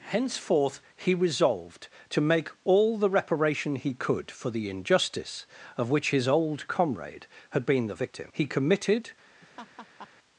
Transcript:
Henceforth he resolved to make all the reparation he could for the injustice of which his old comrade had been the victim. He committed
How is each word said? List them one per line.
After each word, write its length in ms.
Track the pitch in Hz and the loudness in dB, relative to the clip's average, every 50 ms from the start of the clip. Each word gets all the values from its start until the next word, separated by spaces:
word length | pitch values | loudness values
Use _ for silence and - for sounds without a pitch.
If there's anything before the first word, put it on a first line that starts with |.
Henceforth 800 | - - - 220 262 254 - - - - 185 151 139 131 - - _ - _ | -6 -2 -2 0 0 -2 -4 -8 0 2 4 4 4 2 -2 -8 _ -20 _
he 180 | - - 180 185 | -4 0 0 2
resolved 760 | 170 185 175 139 - 170 139 113 90 85 87 - - - - - - - _ | 2 2 0 2 4 2 2 2 0 -6 -14 -18 -20 -20 -20 -20 -20 -14 _
to 120 | - 160 | 0 0
make 280 | 151 151 165 165 156 - - _ _ | 4 4 2 2 0 -4 -16 _ _
all 340 | - 185 202 214 220 233 | 4 6 6 6 4 2
the 120 | 208 208 190 | 2 0 2
reparation 680 | 185 185 - - 170 143 156 151 151 - - 156 143 | 2 2 2 2 0 2 2 2 0 0 -2 -4 -4
he 180 | 123 - 147 127 | -2 -2 -4 -4
could 380 | - - - 127 87 73 - | -2 0 0 0 0 -2 -10
for 180 | - - - 131 | -16 -8 -8 -4
the 180 | 110 113 107 | -4 -4 -4
injustice 800 | 98 95 95 90 - 185 180 - - - - - - - - - _ - - - - - | -4 -6 -8 0 2 2 2 2 -2 -4 -8 -8 -8 -12 -14 -14 _ -20 -20 -20 -12 -6
of 140 | - 120 117 | -4 -2 0
which 180 | 139 151 - - | 0 0 0 0
his 180 | - 135 117 | 0 0 2
old 400 | 131 139 160 165 156 151 139 - | 2 2 2 2 0 -4 -6 -8
comrade 600 | - - - 180 156 117 85 71 73 76 - - _ - - - _ | -6 0 0 0 0 0 -4 -6 -12 -12 -16 -20 _ -20 -20 -20 _
had 160 | - 147 123 | -4 -2 2
been 180 | - 139 127 117 | 2 2 2 0
the 100 | 104 92 | -2 -4
victim. 380 | - 127 - - - - - _ | -4 -6 -6 -6 -14 -14 -10 _
He 140 | - 156 | -4 -4
committed 640 | 127 - 151 135 151 196 190 - - 208 240 226 - - _ - _ _ _ - _ - - 226 - - - 226 _ _ _ 202 - _ _ _ _ _ | -2 0 0 2 2 2 2 2 0 0 0 0 -8 -20 _ -20 _ _ _ -20 _ -18 -18 -18 -18 -20 -20 -20 _ _ _ -20 -20 _ _ _ _ _